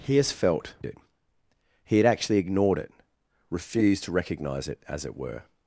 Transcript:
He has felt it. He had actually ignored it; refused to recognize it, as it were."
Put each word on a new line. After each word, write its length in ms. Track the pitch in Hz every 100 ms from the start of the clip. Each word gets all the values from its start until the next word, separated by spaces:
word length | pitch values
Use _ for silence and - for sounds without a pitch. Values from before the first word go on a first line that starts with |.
He 140 | - 139
has 140 | 135
felt 420 | - 92 82 - - -
it. 100 | - _ _ _ _ _ _ _ _
He 140 | _ 107
had 80 | 113
actually 320 | 104 - 104
ignored 400 | 90 98 101 92
it; 140 | - _ _ _ _ _ _
refused 540 | 87 - 113 104 95
to 80 | -
recognize 560 | 87 85 85 73 67 71
it, 140 | - -
as 160 | 73
it 120 | 64 53
were." 280 | 64 57 - _